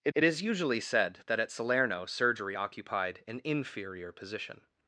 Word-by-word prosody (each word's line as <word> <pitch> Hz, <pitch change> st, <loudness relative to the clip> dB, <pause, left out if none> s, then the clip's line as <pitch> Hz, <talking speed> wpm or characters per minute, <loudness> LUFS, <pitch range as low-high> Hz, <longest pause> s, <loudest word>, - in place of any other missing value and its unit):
It 145 Hz, -, +2 dB
it 150 Hz, -, +4 dB
is 165 Hz, +2 st, +5 dB
usually 170 Hz, -, +1 dB
said -, -, +2 dB
that 115 Hz, -, +1 dB
at 110 Hz, -, 0 dB
Salerno 115 Hz, -6 st, +2 dB
surgery 110 Hz, -3 st, +1 dB
occupied 100 Hz, +1 st, -3 dB
an 120 Hz, +3 st, -8 dB
inferior 105 Hz, -, -4 dB
position. -, -, -9 dB
120 Hz, 160 wpm, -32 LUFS, 100-150 Hz, -, is